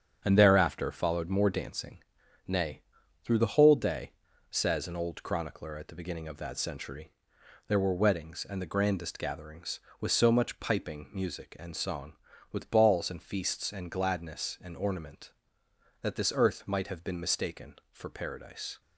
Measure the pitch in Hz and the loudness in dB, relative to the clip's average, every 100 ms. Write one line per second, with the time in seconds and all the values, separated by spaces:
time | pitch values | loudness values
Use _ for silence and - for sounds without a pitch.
0 | _ _ 104 98 101 98 82 - 69 - | _ _ 4 8 10 8 6 0 -6 -2
1 | 85 85 85 98 101 95 55 - - - | 0 0 0 2 2 2 -6 -10 -12 -16
2 | _ _ _ _ - 92 80 69 _ _ | _ _ _ _ -2 0 0 -4 _ _
3 | _ _ - 117 113 - 151 143 90 76 | _ _ 0 2 4 8 8 8 2 -2
4 | - _ _ _ _ - 92 80 80 87 | -8 _ _ _ _ -2 0 -2 -4 -4
5 | 85 82 - 87 80 - 80 76 73 80 | -4 -6 -4 -4 -4 -10 -10 -10 -12 -10
6 | 85 85 78 78 71 - - 71 - 71 | -6 -6 -8 -8 -8 -6 -8 -8 -10 -12
7 | - _ _ _ - - _ 104 95 90 | -14 _ _ _ -20 -20 _ 0 2 2
8 | 104 85 80 82 - 98 90 98 104 95 | 2 2 -6 -12 -8 -6 -2 0 2 0
9 | 85 - 76 69 76 78 - - _ - | -4 -6 -6 -6 -10 -14 -12 -12 _ -8
10 | 107 - 120 117 117 - - 104 - 76 | -4 4 6 4 2 -4 -2 -2 -2 -10
11 | 76 98 92 78 - - 85 80 - 76 | -8 -4 -4 -6 -14 -14 -12 -8 -6 -6
12 | 71 - _ - _ 104 - 110 110 90 | -8 -18 _ -20 _ -8 2 6 6 4
13 | - 90 - 98 87 - - 101 87 95 | -2 -10 -6 -6 -4 -6 -8 -8 -6 -2
14 | 95 90 82 76 - - 90 85 98 90 | -2 -2 -6 -8 -10 -10 -14 -4 -4 -4
15 | 80 73 - _ _ _ _ _ _ _ | -8 -16 -20 _ _ _ _ _ _ _
16 | 110 - 101 139 117 - - 98 92 85 | -6 -2 -2 2 2 2 -4 -2 -2 -6
17 | 92 87 85 - 90 - - - _ - | -6 -4 -4 -2 -4 -6 -16 -18 _ -14
18 | - - 82 67 69 - - - _ | -12 -8 -8 -8 -12 -12 -12 -12 _